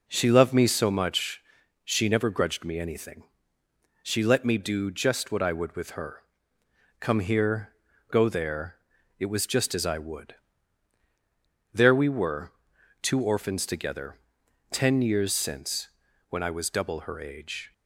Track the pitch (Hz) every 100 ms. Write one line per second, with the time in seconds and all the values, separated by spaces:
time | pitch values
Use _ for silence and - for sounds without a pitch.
0 | _ - 120 123 123 127 120 - 107 98
1 | 90 - - - _ _ _ _ - -
2 | 110 113 117 95 85 - 85 82 85 73
3 | - - - _ _ _ _ _ _ _
4 | - 113 110 123 120 113 101 101 98 87
5 | 135 123 - 104 90 82 82 - 82 -
6 | 78 - _ _ _ _ _ _ _ _
7 | - 110 92 110 107 110 104 _ _ _
8 | _ 113 113 90 80 76 80 - _ _
9 | _ _ 98 104 - 127 - 90 85 78
10 | 78 76 - - _ _ _ _ _ _
11 | _ _ _ _ _ _ _ 104 120 131
12 | 143 131 85 73 87 _ _ _ _ _
13 | - 135 110 104 - 98 - 85 73 69
14 | 69 - _ _ _ _ _ - 131 131
15 | 120 104 98 - - 71 69 - - _
16 | _ _ _ 90 87 82 82 101 90 80
17 | 80 80 76 71 76 - - _